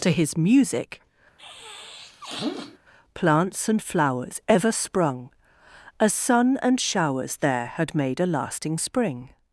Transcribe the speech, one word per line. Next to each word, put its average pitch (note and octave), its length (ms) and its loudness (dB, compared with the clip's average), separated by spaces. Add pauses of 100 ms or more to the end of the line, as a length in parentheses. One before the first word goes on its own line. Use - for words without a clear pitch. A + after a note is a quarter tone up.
To F#3 100 2
his D#3+ 280 0
music, F#3 640 2 (2000)
plants E3 520 2
and A3 160 0
flowers C3+ 640 -2
Ever G#3 260 4
sprung, C3+ 580 -2 (680)
as G#3+ 140 4
Sun B3 480 4
and B3+ 180 2
showers C#3+ 600 -2
There B2 280 0
had - 280 -4
made C3+ 260 0
a F3+ 60 2
lasting D#3+ 520 -2
Spring. C#3+ 580 -4 (200)